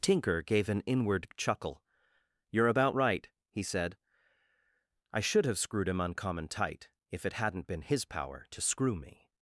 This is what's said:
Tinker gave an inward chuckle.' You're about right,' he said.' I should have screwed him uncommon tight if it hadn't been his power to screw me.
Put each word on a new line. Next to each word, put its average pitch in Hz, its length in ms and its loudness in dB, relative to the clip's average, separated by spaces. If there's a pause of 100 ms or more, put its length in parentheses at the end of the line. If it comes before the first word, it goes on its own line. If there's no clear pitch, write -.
Tinker 110 400 2
gave 104 280 2
an 101 120 2
inward 104 460 2 (100)
chuckle.' - 460 -4 (680)
You're 113 160 6
about 123 280 4
right,' 123 360 0 (200)
he 101 140 -6
said.' 90 340 -2 (1120)
I 110 80 0
should 190 260 2
have 110 140 2
screwed 98 280 0
him 92 120 0
uncommon 87 480 -2
tight - 440 -6 (180)
if - 160 -8
it 92 80 -2
hadn't 95 340 -4
been 82 140 -6
his 139 240 -2
power 69 460 -8
to - 100 -10
screw 127 340 0
me. - 340 -14 (120)